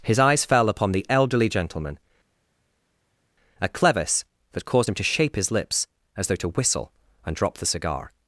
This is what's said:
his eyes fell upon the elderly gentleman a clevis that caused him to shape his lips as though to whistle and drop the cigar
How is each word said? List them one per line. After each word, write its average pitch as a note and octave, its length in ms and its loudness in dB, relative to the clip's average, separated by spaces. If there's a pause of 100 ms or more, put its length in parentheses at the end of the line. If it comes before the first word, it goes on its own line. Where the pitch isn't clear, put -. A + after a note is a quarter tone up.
his A2+ 160 2
eyes C#3 260 4
fell A#2+ 240 4
upon G2+ 220 0
the F#2+ 180 -2
elderly B2+ 400 2
gentleman D#2+ 500 -4 (1600)
a F#2+ 80 -2
clevis A2+ 560 0 (280)
that - 140 -8
caused A#2+ 240 2
him G#2 80 -2
to - 80 -4
shape - 320 0
his G2+ 160 -2
lips - 340 -2 (300)
as G2 120 -4
though F#2+ 80 2
to F2 120 -4
whistle - 440 -2 (340)
and E2 100 -4
drop - 220 -2
the - 80 -6
cigar D2+ 480 -4 (140)